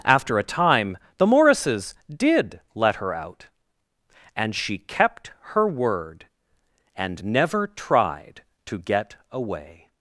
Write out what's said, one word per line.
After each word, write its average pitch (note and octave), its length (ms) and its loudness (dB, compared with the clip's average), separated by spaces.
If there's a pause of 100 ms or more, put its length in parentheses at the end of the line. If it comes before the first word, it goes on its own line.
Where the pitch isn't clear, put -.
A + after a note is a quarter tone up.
After B2+ 360 2
a G#2 40 -2
time A#2+ 540 0 (200)
the F#3+ 100 4
Morrises A#3+ 640 2 (160)
did D3+ 500 0 (140)
let G#2+ 240 2
her F#2+ 160 -6
out, E2 360 -10 (880)
and A2 220 -2
she G2+ 220 -6
kept - 540 -2 (220)
her G#3+ 140 2
word G2+ 580 -4 (720)
and F#2 260 -6
never D#3 460 0
tried F#2+ 760 -2 (200)
to G#2 140 -8
get G2+ 400 -4 (160)
away. E2+ 580 -10 (120)